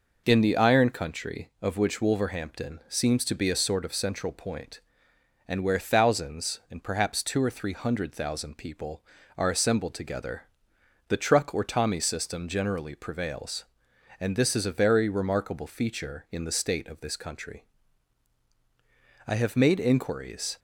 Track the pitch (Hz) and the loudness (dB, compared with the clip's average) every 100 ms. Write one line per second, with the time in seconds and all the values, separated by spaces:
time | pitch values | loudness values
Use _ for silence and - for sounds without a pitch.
0 | _ _ - 117 107 - 113 131 123 - | _ _ 4 6 6 6 6 6 6 2
1 | 82 - - 82 - _ 101 92 101 - | -6 -6 -10 -10 -12 _ -4 2 0 2
2 | 107 104 98 92 78 - 71 80 _ - | 2 2 0 -4 -8 -8 -10 -10 _ 0
3 | 123 123 - 104 95 87 - 95 85 - | 2 2 0 0 0 0 0 -2 -2 -4
4 | 98 92 87 - 98 78 - - _ _ | -4 -4 -8 -8 -10 -10 -12 -20 _ _
5 | _ _ _ _ - 95 95 95 - 113 | _ _ _ _ -6 -2 0 0 4 4
6 | 117 107 76 78 - - _ 87 - 98 | 6 2 -6 -8 -8 -8 _ -12 -4 0
7 | 104 - - 139 131 - 101 92 120 117 | 0 0 -2 0 0 -2 -8 -4 -2 -2
8 | 82 - 76 78 78 - 85 78 78 78 | -2 -4 -6 -6 -8 -10 -12 -10 -10 -12
9 | _ - - - 92 87 - 113 87 - | _ -20 -20 -2 0 2 2 2 0 -8
10 | 85 64 64 - _ _ _ _ _ _ | -8 -8 -6 -10 _ _ _ _ _ _
11 | _ 127 - 143 - - 98 123 113 90 | _ -2 4 4 4 -4 -2 0 0 0
12 | - 82 - 85 87 95 101 92 76 71 | -2 -4 -6 -6 -2 -2 0 -2 -6 -10
13 | - 85 85 67 - - - _ _ _ | -10 -6 -6 -6 -8 -10 -10 _ _ _
14 | _ - 95 95 123 117 98 90 104 113 | _ -6 -2 2 2 2 -2 2 6 6
15 | 110 98 95 101 - 98 - - 117 - | 4 0 2 0 0 -10 -10 -4 -4 -4
16 | 71 73 _ 85 82 - - 85 85 82 | -10 -10 _ -6 -4 -2 -2 -2 -4 -12
17 | 76 - - 76 - - _ _ _ _ | -10 -8 -10 -12 -14 -16 _ _ _ _
18 | _ _ _ _ _ _ _ _ _ _ | _ _ _ _ _ _ _ _ _ _
19 | _ _ - 110 117 123 135 170 120 131 | _ _ -4 0 2 4 4 6 4 4
20 | - 69 65 53 - - | 2 -8 -8 -8 -8 -8